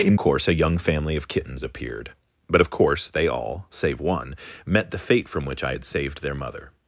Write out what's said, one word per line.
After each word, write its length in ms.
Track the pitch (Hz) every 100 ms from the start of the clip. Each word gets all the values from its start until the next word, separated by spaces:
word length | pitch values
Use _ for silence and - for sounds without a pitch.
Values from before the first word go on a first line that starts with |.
In 160 | 139
course 340 | 104 87 69 -
a 60 |
young 240 | 82 78 85
family 380 | - 76 76
of 120 | 78 -
kittens 360 | - 62 64
appeared; 480 | 71 - 60 55 - - _ _ -
but 140 | 85
of 80 | 87
course 400 | - 71 73 -
they 180 | 78 80
all, 380 | 62 57 80 -
save 280 | - 78 71
one, 360 | 82 87 65 71 - -
met 280 | - 101 -
the 80 | 95
fate 280 | - 120 -
from 160 | -
which 200 | 69 67
I 100 | 67
had 140 | 65
saved 360 | - - 71 71
their 140 | 71
mother. 380 | 69 64 - - _